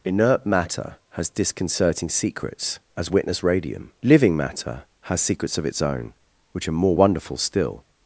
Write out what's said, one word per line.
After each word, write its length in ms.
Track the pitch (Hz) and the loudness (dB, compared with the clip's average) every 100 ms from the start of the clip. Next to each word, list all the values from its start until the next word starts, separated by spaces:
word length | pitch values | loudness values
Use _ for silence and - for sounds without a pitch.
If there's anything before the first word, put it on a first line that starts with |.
Inert 440 | 95 98 117 131 104 | -2 2 4 2 2
matter 500 | 95 85 - - - _ | 0 0 -6 -8 -16 _
has 180 | - 85 | -8 -6
disconcerting 800 | - 98 - 90 - 90 80 82 | -2 -4 -2 -6 0 0 0 -4
secrets, 720 | - 110 - - - - - _ - | -2 -4 -4 -10 -8 -10 -10 _ -8
as 140 | 82 | 0
witness 340 | 92 - 90 | 0 0 -2
radium; 480 | 90 92 80 50 - _ | 0 0 -2 -10 -14 _
living 320 | 120 151 117 | 6 6 6
matter 500 | 80 67 - - 62 - _ | 4 -2 -6 -10 -10 -16 _
has 180 | - 90 | -4 -2
secrets 380 | - 92 - - | -2 -2 -2 -4
of 80 | 76 | -4
its 160 | - | -2
own, 320 | 76 65 57 - _ _ _ | -2 -2 -8 -14 _ _ _
which 160 | 92 - | -8 -4
are 20 | |
more 240 | 80 95 | 0 2
wonderful 440 | 85 98 82 - 67 | 6 4 4 -6 -8
still. 460 | - 101 67 50 _ _ | -4 -2 -2 -6 _ _